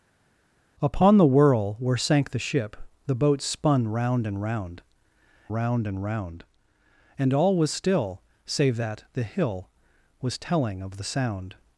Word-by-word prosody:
Upon 185 +8 +6
the 185 - +9
whirl, 130 -7 +5
where 125 -1 0
sank 140 +2 +2
the 125 - -5
ship, 105 -1 -3 0.3
The 135 - 0
boat 145 +2 +2
spun 140 -5 +1
round 120 +1 -1
and 100 -1 -5
round 100 -5 -6 0.6
round 115 +1 -2
and 95 -1 -6
round; 100 -5 -7 0.7
And 135 0 +2
all 185 +6 +3
was 155 -3 +1
still, 135 - -1 0.3
save 135 -7 +1
that 110 -2 -6
the 125 -3 -3
hill 95 -2 -4 0.5
Was 125 -3 -4
telling 120 - -2
of 95 +1 -12
the 100 - -9
sound. 100 -6 -4
120 Hz, 150 wpm, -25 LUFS, 105-140 Hz, 0.7 s, the